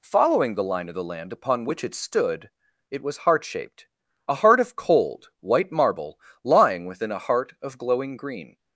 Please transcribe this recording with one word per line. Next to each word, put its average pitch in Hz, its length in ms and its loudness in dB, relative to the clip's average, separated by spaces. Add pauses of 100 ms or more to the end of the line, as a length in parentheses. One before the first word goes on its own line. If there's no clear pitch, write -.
Following 202 540 2
the 98 80 -2
line 90 260 -4
of 82 60 -14
the 92 80 -4
land 87 280 -8
upon 120 320 -2
which 147 200 -6
it 123 120 -8
stood, 92 540 -4 (400)
it 135 140 -10
was 143 140 -8
heart - 280 2
shaped - 420 -12 (400)
a 143 80 0
heart 220 240 6
of - 160 -2
cold, 98 540 0 (120)
white 135 300 0
marble 95 460 -2 (260)
lying 123 420 4
within 92 260 -8
a 98 80 -6
heart 127 420 -2
of 135 160 -12
glowing 127 380 -2
green. 113 400 -14 (200)